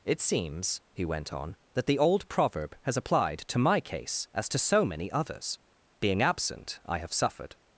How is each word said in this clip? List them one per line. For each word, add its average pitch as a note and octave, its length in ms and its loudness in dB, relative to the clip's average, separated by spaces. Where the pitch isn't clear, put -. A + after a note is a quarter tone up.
"It C#3 160 2
seems," F2 640 -2
he F#2 120 0
went D#2 260 -4
on, D2+ 240 -6
"that B2+ 120 0
the C#3+ 140 4
old F3 280 4
proverb G#2+ 560 0
has B2+ 140 0
applied F#2 420 0
to - 200 -2
my E3+ 200 4
case - 540 -6
as - 160 -2
to C#3 100 0
so G#3 240 4
many F2 280 -2
others, - 480 -4
being G2 220 4
absent - 640 -2
I E2+ 140 -2
have E2 140 -6
suffered. - 440 -2